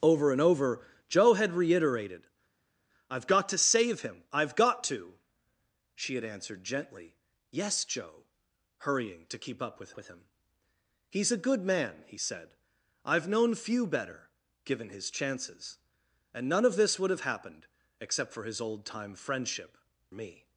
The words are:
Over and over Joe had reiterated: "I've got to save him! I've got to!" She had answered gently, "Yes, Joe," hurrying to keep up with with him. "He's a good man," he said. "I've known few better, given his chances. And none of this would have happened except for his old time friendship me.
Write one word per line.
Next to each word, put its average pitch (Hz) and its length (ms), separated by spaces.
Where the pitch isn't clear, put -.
Over 151 280
and 131 100
over 139 400
Joe 220 260
had 202 180
reiterated: 156 760
"I've 127 160
got 190 240
to 185 80
save 226 440
him! 90 300
I've 147 240
got 233 280
to!" 95 300
She - 220
had 117 80
answered 101 400
gently, 104 520
"Yes, 196 340
Joe," 82 400
hurrying 110 500
to 104 100
keep 127 240
up 113 160
with 98 180
with 101 140
him. 90 180
"He's 196 220
a 220 140
good 247 180
man," 165 440
he 104 100
said. - 380
"I've 160 220
known 226 280
few 233 300
better, 113 440
given 113 240
his 98 220
chances. - 680
And 123 160
none 202 160
of 202 100
this 202 240
would 185 100
have 185 120
happened 95 440
except - 320
for 110 100
his 110 180
old 110 240
time 104 300
friendship 123 600
me. 98 320